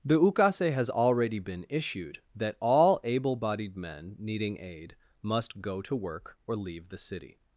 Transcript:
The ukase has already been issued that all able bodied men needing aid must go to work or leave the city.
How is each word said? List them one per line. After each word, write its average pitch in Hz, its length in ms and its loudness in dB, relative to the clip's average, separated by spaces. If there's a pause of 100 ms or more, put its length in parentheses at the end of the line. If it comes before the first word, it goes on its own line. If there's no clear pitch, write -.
The 151 160 4
ukase 190 540 4
has 127 160 0
already 120 480 2
been 90 320 -8
issued 101 500 -6 (160)
that 107 260 -4
all 151 420 6
able 131 320 0
bodied 107 400 -4
men 85 420 -10
needing 107 400 -4
aid 85 380 -14 (260)
must 110 380 -4
go 95 220 -6
to 135 160 -4
work 90 500 -8
or 113 100 -4
leave 87 340 -8
the 92 80 -12
city. - 400 -12 (180)